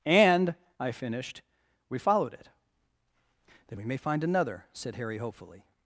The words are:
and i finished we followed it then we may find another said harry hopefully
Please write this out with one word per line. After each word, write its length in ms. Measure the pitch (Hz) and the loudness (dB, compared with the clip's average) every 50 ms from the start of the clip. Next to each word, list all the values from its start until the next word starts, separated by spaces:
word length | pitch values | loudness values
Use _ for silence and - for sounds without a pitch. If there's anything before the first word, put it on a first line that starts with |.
| _ | _
and 500 | 147 170 202 214 185 180 175 185 170 165 _ _ _ _ _ | 4 6 8 8 8 6 4 2 0 -2 _ _ _ _ _
i 120 | 123 127 | -6 -4
finished 500 | 117 - 131 120 113 107 107 - - - _ _ _ _ _ _ _ _ _ _ | -4 -6 -6 -6 -6 -6 -8 -10 -14 -18 _ _ _ _ _ _ _ _ _ _
we 80 | 123 | -8
followed 360 | 123 - 196 208 208 156 117 - | -2 2 2 2 2 0 -2 -8
it 160 | - - - _ _ _ _ _ _ _ _ _ _ _ _ _ _ _ _ _ _ _ _ - - _ | -16 -20 -20 _ _ _ _ _ _ _ _ _ _ _ _ _ _ _ _ _ _ _ _ -20 -20 _
then 120 | _ - | _ -16
we 100 | 98 104 | -12 -8
may 120 | 117 131 | -8 -8
find 260 | 135 - 151 151 151 160 | -6 -4 -2 -2 -2 0
another 420 | 165 185 185 165 117 95 87 - _ _ | 0 0 0 0 0 -4 -10 -14 _ _
said 220 | - - 127 104 | -12 -12 -10 -8
harry 240 | - 120 110 110 107 | -8 -8 -8 -6 -8
hopefully 460 | 120 117 - - - 85 82 95 _ _ _ _ _ | -8 -10 -10 -14 -20 -20 -20 -20 _ _ _ _ _